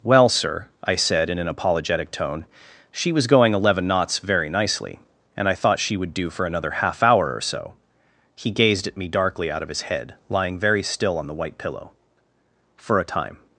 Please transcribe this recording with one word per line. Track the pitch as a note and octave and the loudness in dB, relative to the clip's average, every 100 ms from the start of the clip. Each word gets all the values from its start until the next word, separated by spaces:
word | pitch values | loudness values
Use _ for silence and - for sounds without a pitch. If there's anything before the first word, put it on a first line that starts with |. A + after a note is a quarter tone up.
"Well, | A2 C3 A#2+ | 6 6 6
sir," | - D#2 D#2+ - _ | 4 -2 -6 -10 _
I | - | -4
said | F2+ - F2 E2 | -2 0 0 0
in | F2 | -2
an | E2+ | -4
apologetic | D#2 F#2+ E2+ D#2 E2 D#2 | -2 0 0 0 -4 -4
tone, | - D2+ D#2 E2 - - - _ | -6 -6 -6 -10 -20 -20 -20 _
"she | - F3 | -6 -2
was | D#3+ A#2+ | 0 4
going | C#3 A2+ | 6 6
eleven | G#2 G2+ F#2 | 4 2 2
knots | F#2 F#2 F2 - | 2 0 0 -4
very | F#2+ F#2+ D2+ | 0 0 0
nicely, | F#2 G#2 - G1+ - _ _ _ - | -2 -2 -4 -8 -14 _ _ _ -4
and | G2+ | -2
I | |
thought | - A2+ G2 | 2 2 2
she | - | -2
would | G2+ F2+ | -4 -4
do | D#2+ F2 | -4 -6
for | - F2+ | -4 -4
another | E2+ D#2 - | -4 -4 -2
half | F#2+ - | -4 2
hour | A#2 A2 D2+ | 4 4 2
or | A#1 | -4
so." | - - - - _ _ _ _ _ | -6 -8 -10 -18 _ _ _ _ _
He | - A#2 | -8 -6
gazed | G2+ A2 G2 - | 4 4 4 -2
at | - | -8
me | F2 | -2
darkly | G2 F#2 - E2 | 0 0 -2 -4
out | D2+ | -4
of | D#2+ | -6
his | D2+ | -8
head, | - D#2 A#1 - _ | -4 -6 -6 -18 _
lying | G2 F#2 F2+ | -2 -2 0
very | G#2 G#2 | 2 2
still | F#2+ - G2+ E2 | -2 -2 -2 -2
on | C#2+ | -6
the | |
white | D#2 D#2+ - | -6 -8 -6
pillow, | E2+ A1+ - _ _ _ _ _ _ _ _ _ | -8 -8 -14 _ _ _ _ _ _ _ _ _
for | - G2+ | 0 0
a | E2 | 0
time. | - G#1+ - _ | -6 -6 -14 _